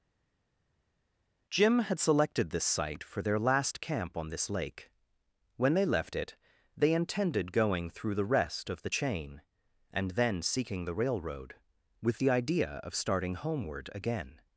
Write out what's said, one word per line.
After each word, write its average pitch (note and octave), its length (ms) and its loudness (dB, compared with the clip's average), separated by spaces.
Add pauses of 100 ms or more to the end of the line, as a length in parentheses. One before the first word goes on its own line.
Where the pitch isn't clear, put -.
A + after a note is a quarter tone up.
(1500)
Jim A3 300 6
had F#3+ 180 0
selected D3 520 4
this E2 160 -2
site D2+ 360 -2
for - 200 -6
their G#2 180 2
last C3 400 0
camp G2 380 -4
on D#2+ 100 -4
this D#2+ 220 -4
lake. E2+ 420 -4 (640)
When C3 180 2
they G3 120 4
left F#2 280 0
it, - 220 -4 (400)
they D#3 180 4
intended E3 580 0
going F2+ 400 2
through G#2 240 -4
the G2+ 100 0
rest G#2 460 0
of F2+ 100 -6
the - 80 -6
chain, D#2+ 540 -4 (500)
and F#2+ 200 0
then G#2 300 2
seeking F#2+ 440 -2
the E2+ 100 -4
railroad, E2 600 -2 (460)
with A2+ 180 0
the C3 120 4
idea B2 540 0
of - 100 -8
starting F2+ 400 0
homeward F2 580 -4
again. F#2+ 500 -6 (140)